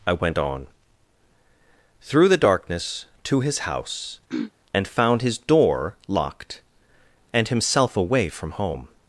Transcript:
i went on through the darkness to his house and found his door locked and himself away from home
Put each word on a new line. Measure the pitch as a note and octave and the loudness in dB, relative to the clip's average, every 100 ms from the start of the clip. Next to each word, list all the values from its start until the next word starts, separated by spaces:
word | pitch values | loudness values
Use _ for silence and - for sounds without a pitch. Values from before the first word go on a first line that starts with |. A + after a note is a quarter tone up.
i | - | -2
went | F2+ F2 E2 | 0 0 0
on | C#2+ C2+ C2+ _ _ _ _ _ _ _ _ _ _ _ _ _ | -4 -6 -12 _ _ _ _ _ _ _ _ _ _ _ _ _
through | - C#3+ F#3+ | 0 4 6
the | F3+ | 6
darkness | G#2 F#2 - E2+ - - - _ | 4 2 -2 -6 -6 -10 -14 _
to | - C3+ | -2 0
his | C#3 C#3+ | 0 -4
house | - C2 - - - - _ B2+ A2 _ _ | -4 -6 -6 -10 -12 -16 _ -6 -6 _ _
and | G2 F#2 | -4 -2
found | - A#2 A#2+ | 0 2 2
his | B2 A2+ | 0 -4
door | - D#3 G#2+ C2 D#2+ - - | 2 4 4 2 -4 -10 -4
locked | F#2+ C#2+ - - - _ _ _ _ _ _ _ | -2 -2 -8 -20 -20 _ _ _ _ _ _ _
and | A#2 A2+ | -2 0
himself | A#2+ - C#3+ B2 | -2 0 2 2
away | G#2 F2 C3 F2+ | 0 0 0 -2
from | - D#2+ | -6 -10
home | - G2 C2+ C2 _ | -6 -4 -6 -10 _